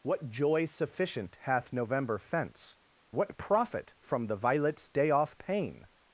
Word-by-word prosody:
What 145 - -1
joy 145 +7 +3
sufficient 155 - -2
hath 130 -1 0
November 125 -1 0
fence? 95 - -4 0.3
What - - -1
profit 230 +4 +1
from 120 -4 -2
the 105 -1 -2
violet's 145 +8 +2
day 145 +1 +3
off 150 +1 +3
pain? 200 +2 -3
140 Hz, 135 wpm, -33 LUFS, 120-155 Hz, 0.3 s, joy